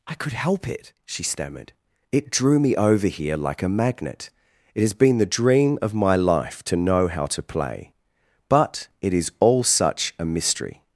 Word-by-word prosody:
"I 160 - -9
could 150 -2 -7
help 190 +1 -2
it!" 450 - -10
she - - -8
stammered. - - -6 0.4
"It 140 +1 -1
drew 135 +4 +3
me 135 -4 +2
over 105 0 +3
here 80 -3 -4
like 75 +2 -5
a 90 - -1
magnet. 115 +5 -3 0.4
It - - -3
has 110 -1 +2
been 130 +4 +4
the 105 - +3
dream 130 +8 +3
of 110 -1 -3
my 100 -3 +2
life 90 -6 0
to - - -2
know 90 +1 +2
how 80 -4 -5
to - - -3
play, - - -7 0.6
but - - +2
it 100 0 -2
is 85 -1 -1
all 125 +2 +5
such - - +2
a 85 - -6
mystery. 80 0 -2
105 Hz, 185 wpm, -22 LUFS, 90-130 Hz, 0.6 s, all